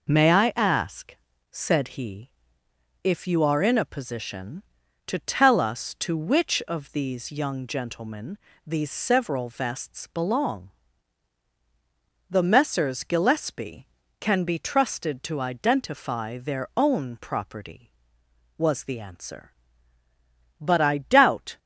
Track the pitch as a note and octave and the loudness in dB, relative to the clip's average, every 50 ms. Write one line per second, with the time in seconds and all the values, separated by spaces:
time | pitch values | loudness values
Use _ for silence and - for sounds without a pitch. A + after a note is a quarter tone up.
0 | _ - D3 D#3 D#3 D#3+ E3+ F#3+ A3 A#3+ - A#3+ A3 F#3+ D#3 A#2+ E2+ G2 - - | _ 4 4 6 6 8 6 6 4 2 2 2 2 2 2 2 0 -4 -8 -16
1 | - - - _ _ _ _ _ _ _ - - - - E3 D3+ C3 - - - | -20 -20 -20 _ _ _ _ _ _ _ -14 -12 0 2 2 2 2 -2 -6 -8
2 | B2+ G#2+ F#2+ G2+ A#2 _ _ _ _ _ _ _ _ _ _ _ _ _ _ _ | -6 -6 -8 -10 -14 _ _ _ _ _ _ _ _ _ _ _ _ _ _ _
3 | _ F#3+ F3 - - F#3 F3 E3 D#3 D3 C#3+ D3 F3 A3+ B3+ A#3 D#3+ _ - C#3+ | _ 0 0 0 0 0 2 2 4 4 4 2 2 2 2 2 0 _ -6 -10
4 | C3 - A#2+ A2+ - - - F#2 F#2 G2+ C#3 F#3+ - _ _ _ _ _ _ _ | -8 -6 -8 -8 -6 -8 -10 -10 -10 -10 -10 -12 -14 _ _ _ _ _ _ _
5 | _ - - F3 _ - - - C4+ C4+ B3 F3+ B2 G#2+ A#2 - - - - _ | _ -6 -6 -6 _ -6 2 6 6 6 6 6 2 0 -2 -6 -10 -12 -8 _
6 | - - E3 D#3 D#3 E3+ B3+ E4 E4+ - - - - - E3+ D#3 C#3+ - - D3 | -4 -2 -2 -2 0 2 2 2 2 0 -4 -4 -4 -4 -6 -6 -6 -6 -4 -4
7 | C#3 C3 B2+ A#2+ - - D3 C#3+ D3 C#3 C3+ C3 C3 A#2 - C3+ B2 A#2 - - | -2 -2 -4 -6 -8 -8 -6 -4 -4 -4 -4 -6 -6 -4 -4 -4 -4 -6 -8 -10
8 | A2+ A2 A2 G#2 G#2 D3 G3+ - _ _ _ _ _ D3+ D#3+ D#3 D3+ C#3+ - - | -10 -10 -10 -10 -10 -10 -12 -12 _ _ _ _ _ -4 -2 -2 -2 -4 -6 -8
9 | - - A#3+ B3+ A#3+ - C#3+ C3 B2 A#2+ - - C3 A#2+ B2+ - - - _ - | 0 2 2 2 2 0 -4 -4 -4 -6 -6 -6 -4 -4 -4 -8 -12 -14 _ -18
10 | - - _ E3+ E3+ F#3 A3+ C#4 D4 F#3 A2+ F#2+ F#2 G2 _ _ _ _ _ _ | -18 -8 _ -4 -2 0 0 0 0 -2 -4 -6 -12 -18 _ _ _ _ _ _
11 | _ _ _ _ _ _ _ _ _ _ _ _ _ _ _ _ _ _ _ _ | _ _ _ _ _ _ _ _ _ _ _ _ _ _ _ _ _ _ _ _
12 | _ _ _ _ _ _ F3+ F#3+ F3 F3 G#3 B3+ D4+ - - F#3+ D#3 C3+ - - | _ _ _ _ _ _ 0 2 4 6 6 4 4 4 0 -2 0 -2 -2 -6
13 | - _ E3+ E3+ F3+ A3+ D4+ D#4 - - _ - A2+ F2+ D#2+ - - _ _ _ | -6 _ 0 2 2 2 2 0 -4 -10 _ -8 -10 -10 -10 -16 -20 _ _ _
14 | _ _ _ _ - G#3+ G#3 F#3 F3+ E3 F3 D#3 - - - C#4 C4+ - - - | _ _ _ _ 0 0 0 2 0 -2 -4 -4 -6 0 2 2 2 2 -2 -6
15 | - D#3+ C#3 B2+ - - D#3+ C#3+ B2+ B2+ B2+ B2 - A3 C4 C4+ - - D3 - | -4 -4 -4 -4 -6 -6 -4 -4 -4 -6 -6 -2 0 2 2 2 0 -4 -10 -8
16 | - - B2 A#2 A2 A2 A#2+ B2+ B2 D3 C#3 C3 C3 - _ A3+ C#4 D4+ C4+ F3+ | -6 -6 -4 -4 -4 -6 -8 -6 -6 -4 -4 -4 -6 -2 _ 2 2 4 2 2
17 | C#3 B2 A#2+ - - - D3 A2 G2+ _ - G#2+ G2 - D#2+ - - _ _ _ | -2 -4 -8 -10 -8 -4 -4 -4 -4 _ -12 -12 -12 -12 -16 -16 -20 _ _ _
18 | _ _ _ _ _ _ _ _ _ _ _ - D#3+ D#3+ C#3 - - - B2+ A#2 | _ _ _ _ _ _ _ _ _ _ _ 0 0 0 0 0 -4 -8 -8 -8
19 | G#2 F#2+ F2 - - - - - - - _ _ _ _ _ _ _ _ _ _ | -8 -12 -14 -14 -14 -14 -14 -14 -16 -20 _ _ _ _ _ _ _ _ _ _
20 | _ _ _ _ _ _ _ _ _ _ _ _ D#3 D3+ F3+ D#3+ D3+ D3 D3 C#3+ | _ _ _ _ _ _ _ _ _ _ _ _ 0 2 4 4 4 2 2 0
21 | C3+ - B3 C#4 C4+ - A#2 G2+ _ - - _ _ | -2 6 6 8 8 8 4 -2 _ -16 -18 _ _